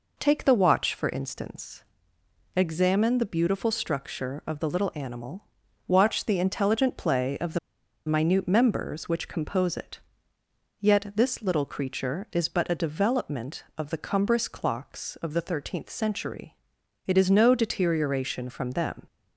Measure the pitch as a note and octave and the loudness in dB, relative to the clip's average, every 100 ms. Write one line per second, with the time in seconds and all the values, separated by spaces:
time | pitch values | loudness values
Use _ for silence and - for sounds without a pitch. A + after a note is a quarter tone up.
0 | _ _ D4 D4 - A#3 F3+ C3 - - | _ _ 2 4 4 6 6 4 0 -4
1 | - C#3 C3+ - - - - - _ _ | -4 -4 -8 -8 -10 -10 -16 -18 _ _
2 | _ _ _ _ _ - F3 D#3+ F#3 F#3+ | _ _ _ _ _ -2 -2 2 2 4
3 | A3+ B3 G#3+ E3 E3+ F#3+ A3+ - - C#3 | 2 2 0 0 0 0 -2 -2 -4 -4
4 | - - B2+ C#3+ - D3 D#3 F3 G3+ D3+ | -4 -6 -6 -4 -6 -4 -2 0 -2 -2
5 | C3+ A#2+ A#2+ F3+ _ _ _ _ - F#3 | -6 -8 -10 -12 _ _ _ _ 2 4
6 | G#3+ - - F#3+ F#3 - G3+ A3+ C3+ - | 4 2 0 2 0 0 0 2 0 0
7 | E3+ B2+ B2+ C#3+ D#3+ D#3+ _ _ _ _ | 0 2 0 -4 -4 -6 _ _ _ _
8 | - D#3 D#3+ F#3+ - G3+ B3+ - - D3+ | -2 2 4 2 4 4 4 0 -4 -8
9 | - E3 - - D3+ F#3+ F3+ - - - | -4 -4 -4 -6 -2 0 0 -2 -10 -18
10 | _ _ _ _ _ _ _ _ G3+ G#3 | _ _ _ _ _ _ _ _ 2 2
11 | G3+ G3+ B3+ - G3+ E3 C#3 - C3+ - | 2 0 0 0 0 0 0 -4 -4 -2
12 | C3 D#3 G#3 E3+ E3 F3 - E3+ D#3 D#3 | -4 -4 -2 -2 0 -2 0 -2 -2 0
13 | G3+ C4 - C#3 B2 - - - D3 D#3+ | 0 0 -2 -6 -6 -12 -14 -10 -6 -6
14 | - G3 G3+ A#3 - - C#3+ A#2+ - - | -2 0 2 0 -2 -4 -4 -4 -8 -14
15 | - - D#3+ D#3+ D#3+ D#3 - E3 - - | -14 -8 -2 -2 -2 -6 -4 -6 -6 -4
16 | G#3+ G3+ B2+ - - _ _ _ _ _ | -4 -2 -6 -8 -12 _ _ _ _ _
17 | - F#3 F#3 G3 A#3 B3 A3 - F3 D#3+ | 2 2 6 6 6 4 0 0 0 2
18 | D3 C3+ C3 - B2 - B2+ C#3 C#3 - | 0 -2 -4 -6 -8 -6 -4 -2 -4 -6
19 | - _ _ | -16 _ _